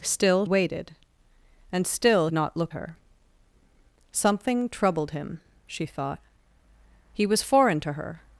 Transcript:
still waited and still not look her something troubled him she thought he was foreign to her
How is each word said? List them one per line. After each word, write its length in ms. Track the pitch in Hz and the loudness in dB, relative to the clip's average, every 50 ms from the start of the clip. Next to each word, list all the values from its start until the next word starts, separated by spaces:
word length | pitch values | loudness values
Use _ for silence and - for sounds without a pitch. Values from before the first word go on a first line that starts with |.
still 460 | - - - - 208 190 180 190 208 | -2 -4 -2 2 4 4 4 4 2
waited 500 | 175 190 196 180 156 - - - - - _ _ _ _ _ _ _ _ _ _ _ _ _ _ - | 2 2 2 2 0 -4 -8 -10 -12 -20 _ _ _ _ _ _ _ _ _ _ _ _ _ _ -6
and 160 | - 180 180 | -4 -2 -2
still 400 | - - - - 240 226 185 156 160 | -2 -2 2 2 4 4 4 2 2
not 260 | 165 160 156 - _ | 0 0 -2 -2 _
look 160 | 160 170 - | -4 -4 -4
her 260 | - - - 165 160 - _ _ _ _ _ _ _ _ _ _ _ _ _ _ _ _ _ _ _ _ _ _ | -6 -12 -12 -12 -14 -20 _ _ _ _ _ _ _ _ _ _ _ _ _ _ _ _ _ _ _ _ _ _
something 580 | - - - 208 202 196 - 254 247 240 247 233 | -6 0 2 2 2 2 -2 -2 -2 -2 -2 -4
troubled 420 | - - 214 190 170 160 151 147 | -4 0 0 2 2 0 -4 -4
him 280 | 151 143 - - 170 156 _ _ _ _ _ | -6 -10 -8 -10 -12 -14 _ _ _ _ _
she 200 | - - - 170 | -16 -8 -8 -8
thought 340 | - - - 139 139 147 - _ _ _ _ _ _ _ _ _ _ _ _ - - _ _ _ _ | -8 -6 -8 -6 -6 -8 -10 _ _ _ _ _ _ _ _ _ _ _ _ -20 -20 _ _ _ _
he 140 | - - 208 | -2 -2 2
was 180 | 196 214 214 - | 2 2 0 2
foreign 360 | - 269 269 269 233 165 151 | 4 4 6 6 6 2 0
to 120 | - 156 143 | -2 -4 -8
her 280 | 147 - - 160 - - - _ | -6 -10 -10 -12 -14 -20 -20 _